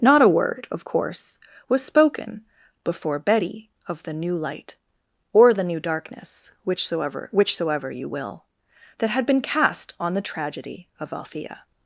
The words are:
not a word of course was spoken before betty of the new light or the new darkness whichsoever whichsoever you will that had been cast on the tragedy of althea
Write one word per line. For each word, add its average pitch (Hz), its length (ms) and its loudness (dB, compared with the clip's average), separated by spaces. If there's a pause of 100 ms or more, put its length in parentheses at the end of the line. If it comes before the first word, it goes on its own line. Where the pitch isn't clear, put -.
not 277 220 6
a 220 60 8
word - 420 0
of - 120 -8
course - 540 -2 (320)
was 262 160 2
spoken - 560 2 (420)
before 151 360 -4
betty 214 500 -2 (180)
of 165 140 -8
the 160 120 -10
new 170 220 -4
light 151 400 -8 (560)
or 233 220 10
the 190 100 0
new 170 160 -2
darkness - 720 -8 (120)
whichsoever 160 680 -2
whichsoever 156 600 0
you 127 180 -8
will 135 360 -10 (520)
that 220 140 0
had 247 160 0
been 269 140 4
cast - 580 -2
on 175 140 -4
the 196 80 -2
tragedy 147 680 -10 (100)
of 151 140 -10
althea - 520 -12 (200)